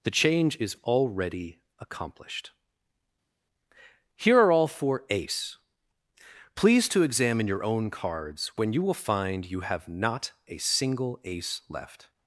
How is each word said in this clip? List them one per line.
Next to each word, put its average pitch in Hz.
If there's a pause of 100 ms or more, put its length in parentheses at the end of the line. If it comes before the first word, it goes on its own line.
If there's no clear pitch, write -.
The 123
change 160
is 101
already 95 (200)
accomplished. - (1600)
Here 247
are 202
all 160
four 135
ace. - (960)
Please 233
to 185
examine 117
your 98
own 110
cards, 80
when 110
you 151
will 190
find 95
you 92
have 87
not 107 (160)
a 85
single 131
ace 87
left. - (180)